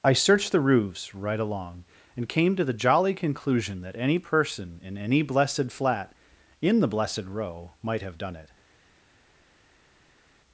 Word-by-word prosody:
I 135 Hz, -, +7 dB
searched 200 Hz, +10 st, +5 dB
the 185 Hz, -, +4 dB
roofs 115 Hz, -11 st, +2 dB
right 105 Hz, +2 st, -4 dB
along, 95 Hz, -5 st, -6 dB, 0.3 s
and 120 Hz, -1 st, -5 dB
came 170 Hz, -, +3 dB
to 180 Hz, -, +1 dB
the 130 Hz, -, -1 dB
jolly 130 Hz, -, +4 dB
conclusion 130 Hz, -, -2 dB
that 95 Hz, +1 st, -12 dB
any 130 Hz, +8 st, +1 dB
person 140 Hz, -, -2 dB
in 95 Hz, +1 st, -11 dB
any 120 Hz, +9 st, +2 dB
blessed 140 Hz, -2 st, +1 dB
flat 130 Hz, -2 st, -2 dB, 0.5 s
in 200 Hz, +9 st, +4 dB
the -, -, +4 dB
blessed 110 Hz, -2 st, -3 dB
row 90 Hz, -5 st, -9 dB
might 115 Hz, -1 st, -3 dB
have 95 Hz, -3 st, -11 dB
done 95 Hz, -1 st, -9 dB
it. 80 Hz, 0 st, -20 dB
115 Hz, 155 wpm, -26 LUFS, 95-145 Hz, 0.5 s, I